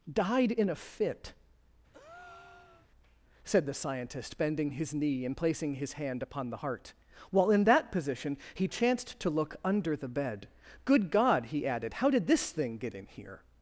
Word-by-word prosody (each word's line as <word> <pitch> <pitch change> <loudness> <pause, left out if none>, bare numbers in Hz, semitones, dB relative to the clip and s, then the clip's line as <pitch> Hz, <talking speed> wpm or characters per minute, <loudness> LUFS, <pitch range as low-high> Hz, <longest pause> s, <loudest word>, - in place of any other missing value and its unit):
"Died 245 - +3
in 220 -4 +2
a 165 - -2
fit," 445 - -5 2.1
said 190 -7 +3
the 140 - -4
scientist, 130 -3 -6
bending 155 -2 0
his 145 +1 -5
knee 145 -4 -1
and 130 +2 -4
placing 160 -3 -1
his 140 +1 -6
hand 140 -4 -5
upon 135 -3 -6
the 115 - -9
heart. - - -6 0.4
While 190 +2 +5
in 205 -1 +6
that 240 +8 +6
position, 140 - -3 0.2
he 190 0 0
chanced 245 +1 0
to 175 - -1
look 155 0 -2
under 190 -6 +1
the 135 - -8
bed. 120 -7 -5 0.4
"Good 255 - +5
God!" 230 +3 +4
he 150 -2 -3
added, 115 -3 -3
"how 270 +4 +3
did 260 -1 +2
this 320 0 +4
thing 120 -8 -3
get 115 -3 -7
in 95 0 -12
here?" - - -16
150 Hz, 170 wpm, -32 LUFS, 135-205 Hz, 2.1 s, in